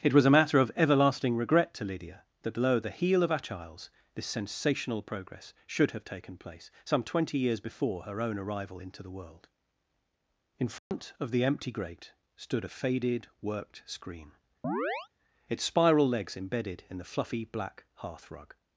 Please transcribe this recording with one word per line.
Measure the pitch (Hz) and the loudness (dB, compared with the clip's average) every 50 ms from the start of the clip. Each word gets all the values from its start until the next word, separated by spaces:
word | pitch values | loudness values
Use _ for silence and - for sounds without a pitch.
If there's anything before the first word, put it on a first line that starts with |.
It | - 151 127 | 2 8 6
was | 143 127 | 8 8
a | 135 | 10
matter | 139 151 156 151 - | 8 8 6 6 6
of | 135 131 117 - | 4 4 4 4
everlasting | - 170 143 147 139 139 139 131 - - 127 117 | 2 4 6 6 6 6 4 4 2 0 0 2
regret | 113 120 113 151 170 170 - - | 2 2 4 4 4 4 2 -4
to | - 110 | -6 -6
Lydia | 98 95 90 87 82 - - _ _ _ _ | -6 -6 -6 -8 -12 -14 -16 _ _ _ _
that | - 113 113 | -8 -6 -2
below | 120 123 131 127 117 | 0 2 2 2 2
THE | 107 104 | 0 -4
HEEL | - - 175 180 185 185 | -4 -2 0 2 4 2
OF | 175 165 | 2 2
ACHILLES | 170 139 - - 107 87 85 82 80 82 - - _ _ _ _ _ | 0 -4 -4 -8 -10 -10 -10 -14 -14 -18 -18 -20 _ _ _ _ _
this | - 104 | -10 -8
sensational | - - 120 104 98 - - - 151 139 - - 127 117 107 101 | -6 -6 -6 -6 -6 -8 0 0 0 0 0 -2 -4 -4 -4 -4
progress | - 113 98 92 - 90 90 - - - _ _ | -6 -8 -8 -8 -10 -16 -18 -18 -20 -20 _ _
should | - - - 156 - | -10 2 2 2 2
have | - 110 - | 2 -10 -10
taken | - 98 92 - - 95 | -10 -12 -12 -12 -14 -16
place | 87 - 87 82 82 - - _ - _ | -12 -14 -14 -14 -14 -20 -20 _ -20 _
some | - 151 131 117 | -2 -2 0 0
twenty | - - 170 165 - - | 0 0 -2 0 0 -2
years | 139 127 123 113 107 | 0 0 0 0 -2
before | - 113 - - 120 117 95 87 - | -4 -10 -6 -4 -4 -2 -2 -4 -8
her | 104 101 104 | -8 -6 -4
own | 117 113 107 101 | -4 -2 -2 -4
arrival | 98 101 104 101 98 95 92 90 | -4 -4 -4 -4 -6 -8 -10 -12
into | 90 92 - - 92 | -12 -14 -14 -14 -14
the | 95 | -12
world. | 92 95 90 80 80 82 - _ _ _ _ _ _ _ _ _ _ _ _ _ _ _ _ _ _ _ _ _ _ | -12 -12 -12 -14 -18 -20 -20 _ _ _ _ _ _ _ _ _ _ _ _ _ _ _ _ _ _ _ _ _ _
In | _ 131 113 | _ -4 -4
front | - - _ _ 190 - - - - _ | -4 -12 _ _ -8 -8 -8 -16 -10 _
of | 156 117 | -6 0
the | 120 123 123 | 0 2 2
empty | 139 143 139 - 135 | 2 0 0 -4 -8
grate | - 110 95 80 87 - - - _ _ _ _ _ | -6 -6 -8 -8 -10 -16 -20 -20 _ _ _ _ _
stood | _ - _ - 117 95 | _ -6 _ -2 -2 -2
a | 90 | -6
faded | - - - 131 127 127 117 123 120 117 - - _ _ | -8 -4 -2 -2 0 0 0 -2 -2 -2 -6 -12 _ _
worked | - 104 104 104 87 _ - - _ | -6 -4 -4 -4 -8 _ -18 -20 _
screen, | - - - - - 87 82 78 76 _ _ _ _ _ _ - 269 302 - - 302 - - 698 _ _ _ _ _ _ _ _ | -14 -14 -12 -12 -12 -12 -12 -14 -18 _ _ _ _ _ _ -6 -4 -4 -2 -2 -4 -4 -6 -10 _ _ _ _ _ _ _ _
its | _ 117 - - | _ -6 -4 -4
spiral | - - 170 165 165 156 151 143 | 0 2 4 6 6 6 6 4
legs | 127 123 113 98 - - | 4 2 -2 -4 -8 -10
embedded | 95 95 92 120 117 107 101 90 - - _ | -10 -6 -4 -4 -4 -2 -4 -8 -10 -12 _
in | 98 | -10
the | 92 87 | -10 -10
fluffy | - - - 120 - - 117 113 | -6 -4 -6 -4 -2 -4 -6 -6
black | - - 110 98 98 _ - _ _ _ | -6 -6 -6 -6 -6 _ -16 _ _ _
hearth | - - 90 82 - - - | -10 -10 -10 -10 -12 -16 -16
rug. | 80 76 76 _ - _ _ _ _ | -16 -16 -16 _ -20 _ _ _ _